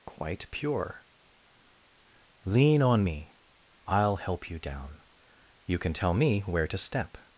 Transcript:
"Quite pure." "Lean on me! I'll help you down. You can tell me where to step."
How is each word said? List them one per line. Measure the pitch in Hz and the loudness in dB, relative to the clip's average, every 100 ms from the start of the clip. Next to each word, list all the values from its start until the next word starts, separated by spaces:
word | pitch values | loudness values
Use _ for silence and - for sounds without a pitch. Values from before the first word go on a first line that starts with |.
"Quite | - - 78 90 - | -20 -8 -6 -6 -10
pure." | - 147 127 82 - - _ _ _ _ _ _ _ _ _ _ - _ _ | -6 -4 -4 -4 -10 -20 _ _ _ _ _ _ _ _ _ _ -20 _ _
"Lean | 92 113 147 151 | 0 4 6 6
on | 131 117 | 4 4
me! | 98 76 76 - _ _ _ - - | 2 -2 -12 -20 _ _ _ -20 -2
I'll | 95 104 | 2 2
help | 98 - 87 - | 0 -4 -6 -6
you | 82 | -10
down. | 73 69 67 73 - - - - - _ | -8 -10 -12 -16 -20 -20 -20 -20 -20 _
You | - 87 | -4 -2
can | 90 | 0
tell | 82 92 | 0 0
me | 92 151 101 | 2 2 2
where | 98 87 78 | 0 0 0
to | 95 | -2
step." | - 131 123 - - | -2 -2 -6 -12 -20